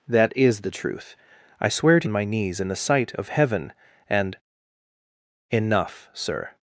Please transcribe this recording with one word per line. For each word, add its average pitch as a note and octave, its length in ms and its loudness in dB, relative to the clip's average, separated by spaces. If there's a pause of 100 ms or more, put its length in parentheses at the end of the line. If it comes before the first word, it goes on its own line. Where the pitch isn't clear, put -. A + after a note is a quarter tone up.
That A2+ 280 4
is A#2+ 260 4
the G2 100 -6
truth. - 440 -8 (440)
I G#2+ 100 0
swear E3 300 4
to D#3+ 100 -2
on - 80 -4
my G#2 140 -2
knees G2+ 360 -2
in F#2 80 -4
the F#2+ 80 -4
sight C3+ 380 0
of - 140 -6
Heaven! A2 440 0 (360)
And..." G2 280 0 (1120)
"Enough, G#2+ 640 -2
sir! - 380 -6 (180)